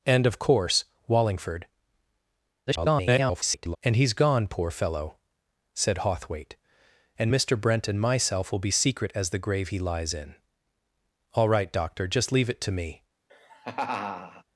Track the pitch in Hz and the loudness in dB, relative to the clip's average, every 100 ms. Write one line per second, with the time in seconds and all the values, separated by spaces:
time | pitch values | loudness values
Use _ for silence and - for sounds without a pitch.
0 | - 127 123 - - 123 90 - - _ | 4 4 4 2 4 4 4 0 0 _
1 | - 117 113 92 - 82 - _ _ _ | 2 4 4 0 -4 -8 -10 _ _ _
2 | _ _ _ _ _ _ - - 85 151 | _ _ _ _ _ _ -4 0 2 2
3 | - 120 135 90 - - 85 82 123 110 | 4 2 2 0 -4 -4 -6 -2 0 2
4 | 131 104 147 131 104 - 82 - 92 78 | 2 2 2 2 0 -2 -4 -2 -4 -2
5 | 78 - _ _ _ _ _ - - 87 | -6 -12 _ _ _ _ _ -2 -2 0
6 | 101 87 - 78 76 - _ _ _ _ | -2 -4 -6 -10 -10 -20 _ _ _ _
7 | _ - 113 127 - 117 113 113 - 101 | _ -4 0 2 2 2 2 2 0 0
8 | 117 127 - 95 92 104 101 - 143 - | 0 0 0 -2 -2 -2 -2 0 0 0
9 | 104 104 95 101 98 98 95 98 90 85 | -4 -4 -4 -4 -2 -2 -2 -4 -2 -4
10 | 82 85 73 - _ _ _ _ _ _ | -4 -8 -12 -18 _ _ _ _ _ _
11 | _ _ _ - 110 107 95 92 85 - | _ _ _ 0 4 2 0 -2 -4 -4
12 | 92 127 - 131 120 - - 92 82 - | -2 -2 0 0 0 -4 -4 -4 -6 -10
13 | _ _ _ - _ - 117 117 123 110 | _ _ _ -20 _ -16 -12 -8 -4 -4
14 | 101 92 92 - _ | -6 -8 -14 -20 _